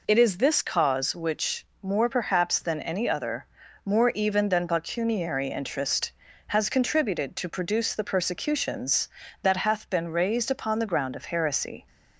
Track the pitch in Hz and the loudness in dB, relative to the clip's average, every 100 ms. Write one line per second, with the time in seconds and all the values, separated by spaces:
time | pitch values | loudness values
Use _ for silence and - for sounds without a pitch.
0 | - 214 233 180 269 311 - 180 147 135 | 4 6 6 6 2 2 0 2 4 2
1 | 139 175 165 156 - - - _ 190 202 | -2 -4 -4 -2 -4 -6 -10 _ -4 0
2 | 240 240 - 180 175 - - 156 - 175 | 2 0 2 2 2 0 -2 -4 -2 -2
3 | 240 151 117 117 - - - - 196 208 | -2 -2 -2 -6 -10 -20 -20 -12 0 2
4 | 240 - 208 202 208 180 175 165 - 233 | 2 2 0 2 2 0 2 -2 -2 -4
5 | 226 214 170 135 135 - 135 - 143 - | 0 0 0 -2 -2 -4 -6 -4 -4 -4
6 | - _ - - - 214 208 262 247 311 | -6 _ -20 -20 -2 0 2 0 2 2
7 | 247 160 139 - 170 - 175 220 226 - | 2 -2 -4 -4 -6 -4 0 0 0 -4
8 | 208 190 - 180 - 294 - 123 135 - | 0 0 0 -4 -2 0 -2 -4 -2 -2
9 | - - - - 190 190 214 214 - 180 | -2 -12 -20 0 2 2 0 -2 0 -2
10 | 170 165 190 233 - 262 220 220 220 165 | 0 0 2 0 0 -2 -2 -2 0 0
11 | 131 131 - 170 160 - - - - _ | 0 -6 -4 0 0 0 -6 -10 -14 _
12 | _ | _